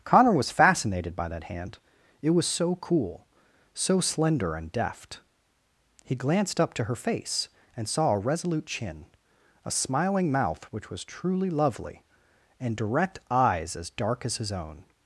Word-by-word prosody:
Connor 245 -1 +8
was 165 - +2
fascinated 90 - +4
by 85 - -4
that 85 0 -9
hand, 85 0 -10 0.4
it 155 +3 +3
was 170 -2 +4
so 175 +1 +1
cool, 160 - -2 0.5
so 185 0 +2
slender 155 - +1
and 80 0 -10
deft. - - -5 0.8
He 135 - -3
glanced 170 +10 0
up 165 - +3
to 125 - -2
her 125 +3 -3
face - - -2 0.3
and 110 - -6
saw 155 +7 +2
a 105 - +2
resolute 155 - -2
chin, 80 - -7 0.6
a - - -8
smiling 180 +4 +1
mouth 135 0 0
which 110 +1 -11
was - - -8
truly 185 +2 -2
lovely, 150 -4 -2 0.6
and 120 -3 -3
direct 140 - -1
eyes 110 -10 +2
as 85 0 -8
dark 120 +9 -3
as 115 -1 -1
his 110 -3 -5
own. 80 -6 -9
130 Hz, 160 wpm, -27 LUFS, 100-170 Hz, 0.8 s, Connor